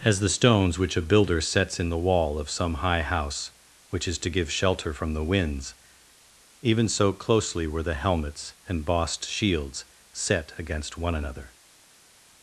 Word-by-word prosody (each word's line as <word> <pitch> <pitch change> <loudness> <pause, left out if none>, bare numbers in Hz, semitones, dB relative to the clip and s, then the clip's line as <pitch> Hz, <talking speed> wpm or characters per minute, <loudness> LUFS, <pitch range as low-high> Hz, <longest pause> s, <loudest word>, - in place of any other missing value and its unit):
As 110 -4 +4
the 100 -1 +2
stones 95 -6 +5
which 95 -1 0
a - - +2
builder 90 -1 +4
sets 95 +3 +1
in 90 -2 -1
the 85 +1 -2
wall 80 -5 +2
of 75 0 -7
some 85 +2 -2
high 85 -2 +1
house 75 -3 -3 0.4
which - - -3
is 85 -3 -1
to 90 +4 -3
give 85 -3 -1
shelter 95 +3 0
from 80 -1 -5
the 75 0 -3
winds, 80 -8 -1 0.9
even 115 0 +3
so 100 0 +3
closely 105 -5 0
were 80 +1 -4
the 85 -3 -2
helmets 75 -4 -2
and 80 -4 -4
bossed 85 -2 -1
shields 75 -10 -1 0.3
set - - -1
against 75 +1 -7
one 85 0 -2
another. 75 -1 -8
85 Hz, 170 wpm, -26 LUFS, 75-95 Hz, 0.9 s, stones